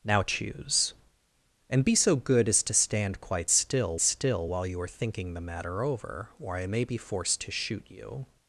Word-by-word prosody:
Now 105 -2 +2
choose, - - 0 0.8
and 130 +1 +2
be 230 - +4
so 215 -6 +6
good 120 -3 +2
as 110 - +6
to - - -4
stand 100 -4 +2
quite 85 -3 -3
still 80 - +3
still 85 - +2
while 90 +1 -4
you 90 -1 -7
are 90 - -6
thinking 95 -5 -7
the 85 - -10
matter 85 +5 -7
over, 140 -6 -6
or 90 -1 -8
I 90 - -5
may 110 +6 -2
be 120 -1 -6
forced 110 - -2
to - - -8
shoot - - -4
you." 65 - -13
95 Hz, 190 wpm, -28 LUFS, 90-115 Hz, 0.8 s, so